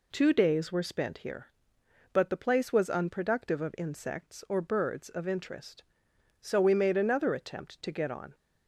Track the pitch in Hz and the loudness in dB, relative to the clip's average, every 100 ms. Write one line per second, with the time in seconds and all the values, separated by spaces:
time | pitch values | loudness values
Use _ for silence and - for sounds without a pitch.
0 | _ - 285 294 180 156 160 175 170 - | _ 2 4 6 6 4 0 -4 -2 -4
1 | 127 - - - - _ _ _ _ _ | -6 -6 -10 -12 -16 _ _ _ _ _
2 | _ 185 185 185 - 254 254 226 190 175 | _ 0 0 -2 0 0 4 2 2 0
3 | 175 - 185 240 - 156 156 - 170 147 | -2 -2 -2 -2 -2 -4 -2 -4 -8 -6
4 | - 139 _ - - 196 170 214 147 147 | -8 -8 _ -20 -4 -4 -2 -2 -2 -4
5 | - 175 170 185 - - - - _ _ | -10 -8 -4 -6 -6 -14 -14 -20 _ _
6 | _ _ _ _ - 208 190 196 196 190 | _ _ _ _ -2 4 4 4 4 2
7 | 214 262 285 131 - - - - - 156 | 2 0 0 -2 -6 -12 -12 -12 -10 -6
8 | 147 - - _ _ _ | -6 -6 -14 _ _ _